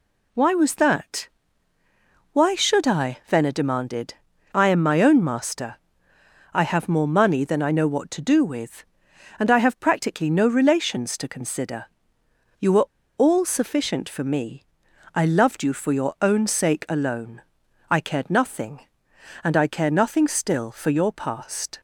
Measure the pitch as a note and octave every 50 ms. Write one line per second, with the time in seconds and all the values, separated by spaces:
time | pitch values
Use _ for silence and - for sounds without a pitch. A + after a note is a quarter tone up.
0 | _ _ _ _ _ _ _ A#3+ C4 E4 F#4 F4+ D#4 C4+ - - D4+ C#4+ F#3+ -
1 | - _ - - - _ _ _ _ _ _ _ _ _ _ _ _ _ _ _
2 | _ _ _ _ _ _ _ C#4 D#4 F#4 G4 - - - - G4+ D#4+ C#4 G3+ D#3
3 | C3+ B2+ B2+ - _ - - E3 D3+ C#3+ C#3 E3+ D3 C3+ C3 B2+ B2+ A#2+ A#2+ A#2
4 | A#2+ - - _ _ _ _ _ _ _ - G3 G3 G3 F#3 F3 D#3+ D3+ D3+ D#3+
5 | G#3 C#4+ D#4+ C4 F3+ C#3 A#2+ A#2 - - - - B2+ A2+ A2 _ _ _ _ _
6 | _ _ _ _ _ _ _ _ _ _ - F#3 E3 - - E3+ - - E3 D#3
7 | D3+ D3 D3+ G3 A3 G3+ D#3+ C3 C#3 - D#3+ D3 D3+ C#3+ D#3 D#3 D#3 D3+ C#3+ C#3+
8 | - - - - D3 - C#4+ D#4+ C#4 E3+ C3+ A#2 A#2 A#2 - - - _ _ _
9 | _ _ _ _ - - - - G#3+ G#3+ A#3+ A#3+ A3 B3+ - _ - D#4 - -
10 | - F#3+ - - D#3+ D3+ D#3+ F3+ G#3+ A#3+ A#3 B3+ C4 C#4+ D#4 E4+ - - - B2
11 | A#2+ A#2 - - - C3 - C3 B2 - - - C3 - B2 A2+ G#2 _ _ _
12 | _ _ _ _ _ _ _ _ _ _ _ _ - F#3+ F#3 G#3 - _ _ _
13 | _ _ _ - B3+ D4+ F4 F4+ F#4 - - - B3 - - D4 - - - D3
14 | G3+ - - - C3+ C3+ C#3+ C#3+ A#2+ A2+ B2 C#3 _ _ _ _ _ _ _ _
15 | - - _ F3 E3 D#3+ D#3+ F3+ A3+ C4 - - - C#3 C3+ - - D3+ C#3+ C3+
16 | C3 C3+ - _ G3+ G3 G#3 G#3+ A3 G3+ - - F#3+ E3 D3+ D#3 - - D#3+ D3+
17 | C#3 C3 A#2+ A#2 A2+ A#2 A2+ A#2 _ _ _ _ _ _ _ _ _ _ F3 D#3+
18 | - - D#3+ C#3 C3 - F3 A#3 C4 - - - A#2+ A2 C#3+ - - _ _ _
19 | _ _ _ _ - - - - - E3 D3+ D#3+ D3+ D3+ - - E3 D3+ D3+ F#3
20 | A3 A#3 - D#4+ D#4 C#4+ - - - - E3+ B2+ A2+ A2+ - - - D#3+ C#3+ D#3
21 | F3+ G#3+ - - - C3 A2+ - - - - - - - - -